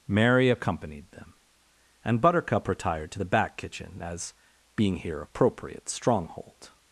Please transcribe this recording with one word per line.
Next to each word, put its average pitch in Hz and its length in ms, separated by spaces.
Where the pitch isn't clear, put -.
Mary 123 420
accompanied 80 640
them, - 240
and 117 180
Buttercup 160 460
retired 85 440
to - 80
the 95 80
back 92 320
kitchen 85 440
as 87 340
being 98 220
here 78 240
appropriate - 680
stronghold. - 800